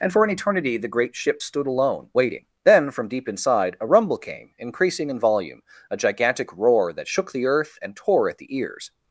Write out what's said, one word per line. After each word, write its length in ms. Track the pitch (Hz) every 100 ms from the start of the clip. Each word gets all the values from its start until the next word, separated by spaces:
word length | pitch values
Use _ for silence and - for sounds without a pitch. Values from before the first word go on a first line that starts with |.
And 100 | 190
for 120 | 202
an 60 | 214
eternity 460 | 196 202 190 139 113
the 100 | 107
great 260 | 117 123
ship 280 | - - -
stood 260 | - 147 135
alone, 400 | 127 135 82 -
waiting. 320 | 120 127 73 _ _
Then, 260 | 175 202 143
from 180 | - 107
deep 200 | 127 127
inside, 480 | 101 135 113 92 -
a 60 |
rumble 340 | 113 202 208 117
came, 340 | - 69 57 _
increasing 520 | 120 - 185 - 151
in 100 | 123
volume 420 | 110 107 82 60 _ - _
a 60 | 101
gigantic 600 | 110 104 120 127 120 87
roar 360 | 113 117 87
that 160 | 76 73
shook 260 | - 185
the 140 | 131 127
earth 320 | 147 151 -
and 140 | 98 101
tore 320 | - 180 98
at 100 | -
the 160 | -
ears. 360 | 135 101 - - _ _